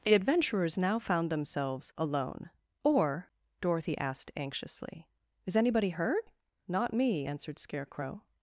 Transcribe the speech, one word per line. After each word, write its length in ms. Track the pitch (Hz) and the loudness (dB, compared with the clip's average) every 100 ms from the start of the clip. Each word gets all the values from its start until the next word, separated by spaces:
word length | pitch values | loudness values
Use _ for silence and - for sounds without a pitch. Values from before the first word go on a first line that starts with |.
The 100 | 214 | 6
adventurers 640 | 208 202 339 302 202 170 185 | 6 6 4 2 0 0 2
now 200 | 180 226 | 0 0
found 320 | - 175 165 | 0 0 2
themselves 640 | 156 147 143 139 131 - - | 0 0 -2 -2 -2 -6 -2
alone, 520 | 156 143 131 - - _ _ _ | 0 0 -2 -6 -14 _ _ _
or 460 | 294 285 151 151 - _ _ _ | 4 4 4 0 -8 _ _ _
Dorothy 360 | 180 165 160 151 | 0 0 -2 -2
asked 340 | 135 135 - | -4 -6 -10
anxiously: 720 | - 143 - - - - - - _ _ _ | -8 -6 -8 -10 -10 -12 -14 -20 _ _ _
"Is 100 | - | 0
anybody 340 | 202 233 220 202 | 2 4 2 0
hurt?" 400 | 165 175 381 - _ _ _ - | -2 -2 -2 -4 _ _ _ -4
"Not 260 | 185 233 | -2 0
me," 340 | 226 262 170 | 0 0 0
answered 340 | 135 147 - 147 | -2 -6 -8 -10
Scarecrow. 640 | - 143 139 - 135 208 _ _ | -8 -8 -8 -8 -8 -8 _ _